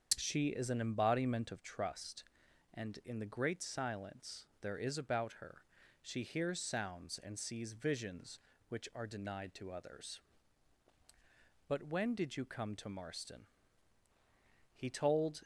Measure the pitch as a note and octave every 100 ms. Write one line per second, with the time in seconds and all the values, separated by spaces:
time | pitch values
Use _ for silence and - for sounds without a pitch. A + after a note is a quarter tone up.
0 | _ - - D3+ C#3+ - B2 A#2+ A2+ G#2+
1 | G#2+ B2 B2+ A#2 A2+ F#2 - - F#2+ -
2 | - - - - - - _ - A2 G#2
3 | - A#2 G#2 B2 C#3 F3+ - - B2+ G#2
4 | G2 - - - - _ G2+ G2+ B2+ D3
5 | C3 A#2 A2+ - - - - - - _
6 | - B2+ A2+ D#3+ E3+ F3+ - A#2+ G2 F2
7 | F2 - - G#2 - A2+ A2+ G#2+ D3+ C3+
8 | A2 F2 - - - - _ A#2 - B2
9 | A2+ G#2+ G2+ G2 G2 - F#2+ F2+ - -
10 | - - _ - _ _ _ _ _ _
11 | - - - - - - - C#3+ D3+ E3+
12 | A3+ A3 D#3 C#3 B2+ - G#2+ G#2 A2 F#2+
13 | F2 - - A#1+ - _ _ _ _ _
14 | _ _ _ _ - - - - B2+ -
15 | D3 D#3 D#3+ D3+